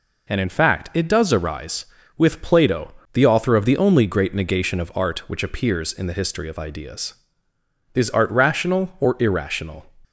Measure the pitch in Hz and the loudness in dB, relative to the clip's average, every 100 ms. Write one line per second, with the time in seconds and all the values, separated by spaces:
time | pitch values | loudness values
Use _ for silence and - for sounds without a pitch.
0 | _ _ _ 104 95 - 156 87 - 165 | _ _ _ -4 -2 2 2 2 -2 -4
1 | 165 214 202 110 85 69 76 - - _ | 0 2 2 0 0 -6 -8 -10 -12 _
2 | _ - 160 - - 170 139 82 76 - | _ 2 2 2 2 4 4 0 -6 -16
3 | _ 123 131 113 - 113 104 139 202 165 | _ 2 4 4 4 2 4 2 4 4
4 | 104 101 98 101 87 92 92 92 85 - | 4 2 0 -2 -2 0 0 -4 -4 -2
5 | 92 - - - 98 - 123 87 80 - | -4 -4 -10 -8 -6 -2 -2 -2 -4 -6
6 | 92 85 87 - 80 80 78 78 71 - | -6 -4 -6 -6 -10 -10 -10 -10 -12 -10
7 | - - _ _ _ _ _ _ _ 135 | -10 -12 _ _ _ _ _ _ _ -2
8 | 117 113 110 117 139 - 175 185 185 - | 0 2 2 2 2 0 -2 -2 -2 -2
9 | 120 - 113 87 71 - 80 76 - - | -2 0 0 0 -4 -8 -10 -14 -20 -20
10 | - | -20